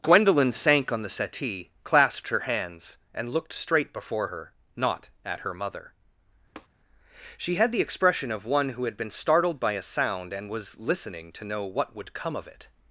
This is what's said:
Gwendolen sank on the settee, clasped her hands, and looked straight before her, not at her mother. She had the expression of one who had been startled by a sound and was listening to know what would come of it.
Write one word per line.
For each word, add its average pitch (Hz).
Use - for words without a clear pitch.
Gwendolen 165
sank 147
on 113
the 101
settee, 101
clasped -
her 113
hands, 90
and 120
looked 143
straight -
before 107
her, 85
not 117
at 90
her 95
mother. 90
She 175
had 220
the 214
expression 147
of 104
one 139
who 123
had 107
been 110
startled 165
by 107
a 95
sound 95
and 101
was 104
listening 90
to -
know 104
what 104
would 104
come 160
of 95
it. -